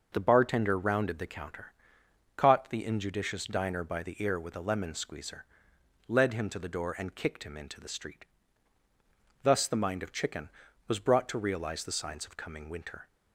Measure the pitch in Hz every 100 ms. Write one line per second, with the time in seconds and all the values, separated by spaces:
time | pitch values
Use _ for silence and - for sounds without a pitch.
0 | _ 98 95 123 127 120 104 95 101 104
1 | 98 82 90 - 76 - - _ _ _
2 | _ _ _ - 139 131 - 113 107 110
3 | 98 98 95 95 - - 95 90 82 85
4 | 85 82 104 90 82 87 90 107 87 80
5 | - 73 - - - _ _ _ _ _
6 | - 120 131 110 104 98 87 87 87 87
7 | 95 - - - - 73 71 - - -
8 | 76 - - _ _ _ _ _ _ _
9 | _ _ _ _ 135 139 - 113 98 92
10 | - - - - 73 - - _ - 107
11 | 117 127 - 120 101 92 80 82 - -
12 | 76 76 - - - 78 76 85 - -
13 | - _ _